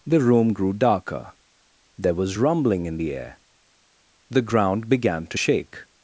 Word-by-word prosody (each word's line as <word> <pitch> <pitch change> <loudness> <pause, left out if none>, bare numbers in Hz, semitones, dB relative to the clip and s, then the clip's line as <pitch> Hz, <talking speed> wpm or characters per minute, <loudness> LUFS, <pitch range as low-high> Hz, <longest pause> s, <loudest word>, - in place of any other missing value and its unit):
The 165 +2 +4
room 120 -4 +4
grew 95 -2 -2
darker. 100 - -1 0.6
There 85 - 0
was 95 +3 -3
rumbling 125 - +1
in 80 0 -7
the 80 -1 -4
air. - - -13 0.9
The 130 0 +2
ground 110 -1 0
began 115 -11 0
to - - -7
shake. - - -1
110 Hz, 150 wpm, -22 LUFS, 95-120 Hz, 0.9 s, The